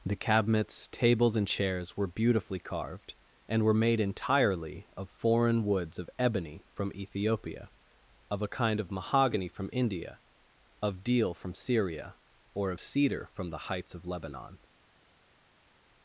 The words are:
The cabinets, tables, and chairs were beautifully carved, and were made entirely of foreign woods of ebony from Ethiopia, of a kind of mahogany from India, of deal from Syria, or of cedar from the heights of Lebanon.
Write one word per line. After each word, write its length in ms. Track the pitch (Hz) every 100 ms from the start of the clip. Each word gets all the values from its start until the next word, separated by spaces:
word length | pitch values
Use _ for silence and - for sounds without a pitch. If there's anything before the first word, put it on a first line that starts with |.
The 120 | -
cabinets, 720 | 101 - 110 107 110 104 - -
tables, 440 | - 120 120 120
and 120 | 110 101
chairs 480 | - 98 92 87
were 120 | - 95
beautifully 500 | 110 113 113 - 95
carved, 560 | - 85 73 90 - - _ _ -
and 140 | 110
were 120 | 110
made 260 | 107 113 113
entirely 880 | 98 - - 139 113 90 80 87 - -
of 100 | 95
foreign 560 | _ 113 117 117 117
woods 360 | 104 98 85 87
of 100 | 87 -
ebony 480 | 123 104 80 80 _
from 240 | - 98
Ethiopia, 760 | - 95 101 104 113 - - - _ _ _ _ _ _
of 100 | 101
a 60 | 104
kind 320 | - 117 104
of 120 | 92
mahogany 560 | 95 - 139 135 104 90
from 220 | - 98
India, 460 | 123 123 92 - 69 _ _ _ _ _ _
of 220 | 104 95
deal 320 | 107 123 101
from 180 | 87 92
Syria, 640 | 87 - 117 95 78 - - _ _ _
or 160 | 104 98
of 100 | 90
cedar 500 | - 139 143 95 -
from 180 | - 90
the 200 | 80 -
heights 260 | 92 -
of 100 | 87
Lebanon. 540 | 90 90 82 65 52 - _ _ _ _ _ _ _ _ _ _ _ _ _ _